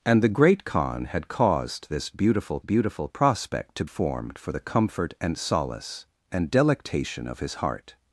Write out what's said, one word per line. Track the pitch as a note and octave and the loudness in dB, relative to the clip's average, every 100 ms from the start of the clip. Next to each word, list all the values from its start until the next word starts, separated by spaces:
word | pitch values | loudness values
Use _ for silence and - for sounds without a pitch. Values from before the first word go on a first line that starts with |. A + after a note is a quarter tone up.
And | - A2+ | 4 4
the | A2+ | 4
Great | G2+ D#3 G3 | 6 6 6
Khan | - - C2+ A#1+ | 0 0 0 -4
had | B1+ F2 D2+ | -4 -6 -6
caused | - A2+ D2+ B1 - - | 0 2 2 -2 -10 -8
this | D2 - | -8 -8
beautiful | - G2+ G#2 - C#2+ | 0 2 2 -2 -8
beautiful | - G#2+ G#2+ - D2 | 0 0 0 -4 -8
prospect | - C#3 A2 - B1+ - | 2 2 2 -4 -8 -8
to | - | -8
formed | D#2 - E2 B1 A#1 - | -6 -2 -2 -2 -8 -10
for | - | -8
the | D2+ | -8
comfort | - A#2 A2 - E2+ - | -2 0 0 0 -6 -4
and | F2+ D#2+ | -4 -4
solace | - F2 C2+ A1+ - - - _ _ | -2 -2 -2 -8 -12 -16 -18 _ _
and | F#2 D#2+ | -4 2
delectation | B2+ D3 C#3 - D#2 C2 - A#1+ | 4 4 2 -2 -4 -4 -8 -10
of | B1 | -8
his | D2+ - | -8 -4
heart. | C#2+ A1 - _ _ | -4 -4 -12 _ _